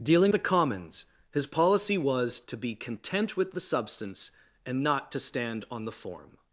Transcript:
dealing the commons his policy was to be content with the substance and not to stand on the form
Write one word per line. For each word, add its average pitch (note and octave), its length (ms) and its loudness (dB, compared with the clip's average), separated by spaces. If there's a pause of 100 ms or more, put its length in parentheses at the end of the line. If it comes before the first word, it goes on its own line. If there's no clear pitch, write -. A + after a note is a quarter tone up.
dealing E3+ 320 6
the G#3 60 4
commons B2+ 640 0 (260)
his C#3+ 160 -2
policy F#3+ 520 2
was B2+ 420 0
to - 160 -10
be A#2 180 -6
content F3+ 640 -4
with F#3 140 0
the F3+ 100 -6
substance G#2+ 720 -2 (340)
and C3 180 -2
not C#3+ 300 0
to C3+ 80 -2
stand A#2 500 -4
on A2+ 140 -8
the A2 80 -6
form D#2 460 -14 (140)